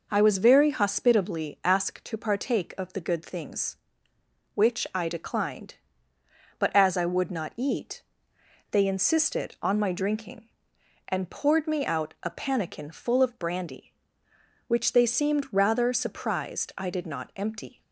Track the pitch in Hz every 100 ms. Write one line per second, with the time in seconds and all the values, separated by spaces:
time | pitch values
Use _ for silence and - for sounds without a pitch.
0 | _ 208 214 196 220 269 302 277 202 -
1 | 247 233 180 165 156 - 175 190 - -
2 | - 214 220 202 - 233 165 - 185 185
3 | 165 170 - 175 151 - - - _ _
4 | _ _ _ _ _ - 220 233 - 185
5 | 170 170 - 220 160 127 190 - _ _
6 | _ _ _ _ _ _ 202 208 190 180
7 | 175 180 175 170 156 - 269 180 - -
8 | _ _ _ _ _ _ _ 202 196 190
9 | - - - 165 131 - 180 208 208 175
10 | 190 214 - - _ _ _ _ _ _
11 | - 190 196 - 285 311 311 311 - 165
12 | 151 - - - - 262 180 - 151 -
13 | - 254 254 _ 170 180 180 135 _ _
14 | _ _ _ _ _ _ _ 240 - 247
15 | 240 - 294 294 - 196 196 226 240 247
16 | - - 233 175 135 - - - 185 180
17 | 160 135 - - 214 220 123 _ _